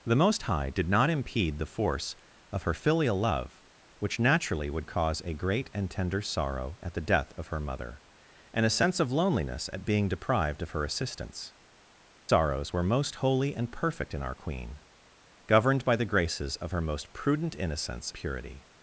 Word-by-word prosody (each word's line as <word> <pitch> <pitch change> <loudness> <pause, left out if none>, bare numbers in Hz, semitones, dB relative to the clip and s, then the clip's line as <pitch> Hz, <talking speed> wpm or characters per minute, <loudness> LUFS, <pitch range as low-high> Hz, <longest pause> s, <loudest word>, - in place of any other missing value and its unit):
The 115 - +3
Most 195 - +5
High 70 -9 -1
did 80 - -1
not 125 - +6
impede 110 - -1
the 80 - -3
force - - -2 0.4
of - - -4
her - - +1
filial 150 -11 +2
love, 85 - -1 0.4
which 105 +2 -2
naturally 120 - +3
would - - -5
cause 80 -1 0
a 85 -2 -5
great 95 - -1
and 100 -3 -3
tender 95 0 -2
sorrow 70 -4 -3
at 90 -2 -8
the 85 - -4
death 75 - +2
of - - -9
her 80 - -4
mother 65 -4 -8 0.5
and 110 0 +3
a - - +5
sense 175 +11 +4
of 125 - +2
loneliness 140 - +1
at - - -8
being 105 -2 +3
deprived 75 -5 0
of - - -8
her - - -2
assistance. - - -5 0.7
Sorrows 70 -2 +3
were 90 -1 +1
most 125 +9 +1
holy 135 +2 +2
and 120 +1 -3
perfect 165 - -3
in 70 - -4
our 65 -1 -4
Queen, 65 +4 -9 0.7
governed 130 +4 +6
by 120 -2 +6
the 120 - 0
graces 85 -9 0
of - - -8
her 85 -2 -1
most 75 -2 -5
prudent 155 +3 0
innocence 75 -8 -4
purity. - - -8
95 Hz, 180 wpm, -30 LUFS, -, 0.7 s, not